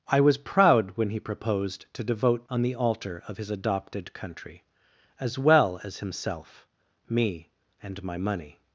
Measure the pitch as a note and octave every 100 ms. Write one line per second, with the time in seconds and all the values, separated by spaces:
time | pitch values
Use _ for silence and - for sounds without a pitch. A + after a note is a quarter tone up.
0 | - C#3+ C#3+ C3 - - F#3+ A#2+ G2 G2
1 | G#2+ G#2+ - G#2 A#2 G2+ G2 - - -
2 | A2+ A2 B2+ A#2+ _ B2 B2 A#2+ B2 A2
3 | G2+ F2 - G2+ G#2 G2+ G#2+ G2 - G#2
4 | F2+ - F#2 E2 D#2+ D#2 _ _ _ _
5 | _ _ C3 C3 C#3 D#3 G2+ F2+ G#2 -
6 | G2+ - G#2+ E2 - - _ _ _ _
7 | _ A#2 A2+ E2 - _ _ _ G2+ F2+
8 | F2 F2 G2+ G2 D2+ _ _